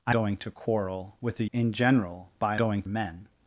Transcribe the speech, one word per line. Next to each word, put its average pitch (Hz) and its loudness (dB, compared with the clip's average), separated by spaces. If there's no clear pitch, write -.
I 120 4
going 107 2
to 107 -10
quarrel 95 -4
with 117 -4
the 113 -2
in 117 0
general 101 2
by 107 0
going 107 2
men. 98 -4